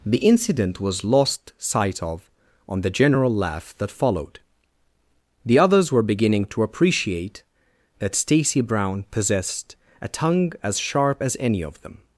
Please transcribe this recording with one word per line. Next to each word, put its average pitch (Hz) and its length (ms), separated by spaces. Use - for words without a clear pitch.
The 107 120
incident 135 640
was 98 220
lost 135 560
sight 101 420
of 85 300
on 98 140
the 95 80
general 131 440
laugh 90 440
that 104 140
followed. 95 480
The 117 140
others 190 320
were 120 120
beginning 107 420
to - 180
appreciate 104 800
that 101 160
Stacy 151 460
Brown 101 500
possessed 104 640
a - 60
tongue 170 460
as 101 160
sharp 139 440
as 131 200
any 107 240
of 73 160
them. - 180